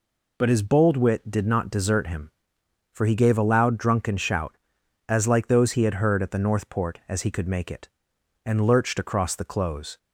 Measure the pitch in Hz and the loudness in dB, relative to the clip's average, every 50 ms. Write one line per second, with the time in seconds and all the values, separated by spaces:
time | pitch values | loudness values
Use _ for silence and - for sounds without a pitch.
0 | _ _ _ _ _ _ _ _ 123 120 123 110 101 101 143 147 160 170 147 131 | _ _ _ _ _ _ _ _ 0 2 2 0 2 2 4 4 4 4 4 4
1 | 123 120 113 - _ 110 104 110 95 107 117 113 - 98 - 104 92 101 107 107 | 2 2 2 0 _ -4 -4 -2 0 2 0 0 -2 -2 -4 -2 0 2 0 0
2 | - 78 80 78 76 76 _ _ _ _ _ _ _ _ _ _ _ _ _ - | 0 -4 -8 -10 -10 -14 _ _ _ _ _ _ _ _ _ _ _ _ _ -2
3 | 110 110 113 101 120 120 113 110 107 107 110 113 117 120 117 104 - 117 117 113 | 0 0 2 4 4 4 4 2 2 2 4 4 2 2 0 0 0 0 0 0
4 | - - 101 95 - - - 82 80 - _ _ _ _ _ _ _ _ _ _ | -2 -4 -4 -4 -4 -4 -4 -4 -6 -8 _ _ _ _ _ _ _ _ _ _
5 | _ - 110 113 107 117 120 117 113 - 123 120 123 117 - 123 113 110 101 95 | _ -2 -2 0 2 2 0 0 2 2 2 4 4 2 2 0 0 0 0 0
6 | 110 107 101 95 95 92 - 98 98 104 107 101 - _ - 104 90 85 82 - | 0 0 0 0 -2 -2 -2 -2 0 0 0 -2 -4 _ -6 -4 -4 -4 -6 -12
7 | _ - 92 92 - 107 - - 87 90 95 90 87 - 82 - - _ _ _ | _ -8 -8 -4 -4 -4 -4 -4 -4 -4 -4 -4 -4 -8 -12 -14 -14 _ _ _
8 | _ _ _ _ _ _ _ _ _ 113 110 107 107 110 120 127 120 - - - | _ _ _ _ _ _ _ _ _ -2 0 2 4 4 4 4 2 0 -4 -6
9 | - - - 101 92 87 - - 85 - - 104 92 85 76 73 78 - - _ | -6 -2 -2 -2 -2 -2 -4 -8 -8 -6 -4 -4 -4 -4 -4 -8 -12 -14 -16 _
10 | _ _ | _ _